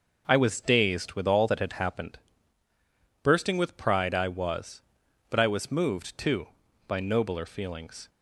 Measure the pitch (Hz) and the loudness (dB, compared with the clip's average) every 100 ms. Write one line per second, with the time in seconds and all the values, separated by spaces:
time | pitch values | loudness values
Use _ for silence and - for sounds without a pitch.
0 | _ _ - 135 120 - - 120 101 90 | _ _ 2 4 4 0 2 4 4 0
1 | - - 95 101 110 101 98 - 92 - | -4 -2 2 4 4 0 -2 -4 -4 -4
2 | 82 - _ _ _ _ _ _ _ _ | -14 -14 _ _ _ _ _ _ _ _
3 | _ _ 143 170 - 185 175 - - 95 | _ _ 2 2 0 -2 -4 -2 0 0
4 | 92 92 95 90 87 85 - - _ _ | 0 -2 -2 -4 -4 -4 -8 -20 _ _
5 | _ _ _ 113 113 101 - 143 170 92 | _ _ _ 0 2 0 -4 -2 -2 -4
6 | - - 156 110 73 _ _ _ - 95 | -10 -6 -2 -2 -6 _ _ _ -8 -6
7 | 95 110 104 85 82 - 95 82 80 - | 0 0 0 -6 -8 -10 -10 -10 -14 -18
8 | - _ | -20 _